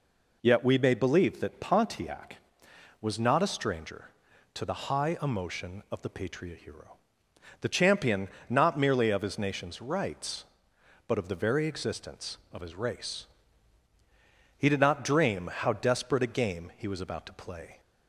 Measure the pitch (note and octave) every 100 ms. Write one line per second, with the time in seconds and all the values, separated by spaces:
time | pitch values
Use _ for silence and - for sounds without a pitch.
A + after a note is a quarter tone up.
0 | _ _ _ _ A2+ A#2+ B2+ C3 C3 A#2+
1 | B2+ D#3+ C3+ - G2+ - - F#3+ G3+ -
2 | D#2 C#2 - - _ _ - - - _
3 | G#2+ G#2 A#2 D3+ G3 - A#2 E2 D#2+ -
4 | - _ _ _ _ - A2+ F#2 - C#3
5 | D3+ E3+ C#3+ G#2+ F2 - F2+ F#2+ - A2
6 | C3+ - F#2+ - F2 E2 - D2+ - -
7 | _ _ _ _ - - A#2+ - F3+ G3+
8 | C3+ G2 G2 - - B2 E3 D3+ C#3 C3
9 | A2+ G2+ G2+ G2+ G2+ - F2+ - A#2 F#3
10 | C3 D2 - - - _ _ _ _ _
11 | - G#2 F#2 F2+ G#2+ C#3+ D#3 C#3+ A2+ -
12 | - - - - _ G2 F2 F2 A#2+ F#2
13 | - - - _ _ _ _ _ _ _
14 | _ _ _ _ _ _ C#3+ C#3+ C#3 D3
15 | A#2 D3 C#3 F#2+ F2 - B2+ G#2+ B2 B2
16 | - C3+ A#2+ A2 A2+ E2+ F2 - G2+ F#2
17 | F#2 E2 - - - E2+ - - _ _